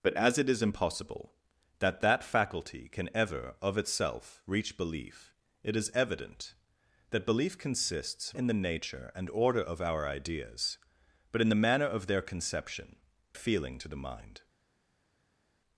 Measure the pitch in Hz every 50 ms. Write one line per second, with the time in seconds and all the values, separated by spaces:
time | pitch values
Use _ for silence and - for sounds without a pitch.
0 | - 95 - - 110 123 120 147 139 131 127 107 113 104 98 - 95 85 - -
1 | - - - - - - _ _ _ _ _ _ _ _ _ _ 101 92 90 -
2 | - 107 120 - - - - 113 104 - - 82 - - - 65 58 - - -
3 | 90 - - 110 113 95 80 65 60 65 - _ 95 98 98 107 - - - -
4 | 98 73 58 58 - - - - _ - 95 107 107 - - - 92 85 80 76
5 | 57 50 - - - - _ _ _ _ _ _ - 107 107 113 104 - - 123
6 | 131 110 90 - 58 50 - - - - - _ _ _ _ _ _ _ _ _
7 | _ _ - 110 - - 110 120 151 185 185 - - - 120 - - - 87 76
8 | - - - - - - - 127 127 120 113 104 92 87 82 80 - - - 69
9 | 62 - - 92 92 87 82 107 117 127 120 113 80 80 85 82 90 85 80 78
10 | 73 71 69 71 67 82 82 73 62 53 57 60 - - - _ _ _ _ _
11 | _ _ _ _ _ _ - 113 117 110 110 107 107 113 127 139 147 139 104 107
12 | 95 95 98 95 - - 92 87 - - - 80 - - - - - - - _
13 | _ _ _ _ _ _ - - - 120 110 92 69 64 64 64 - 73 73 69
14 | 67 67 60 52 50 52 50 - _ _ _ _ _ _ _ _ _ _ _ _
15 | _ _ _ _ _ _ _ _ _ _ _ _ _ _ _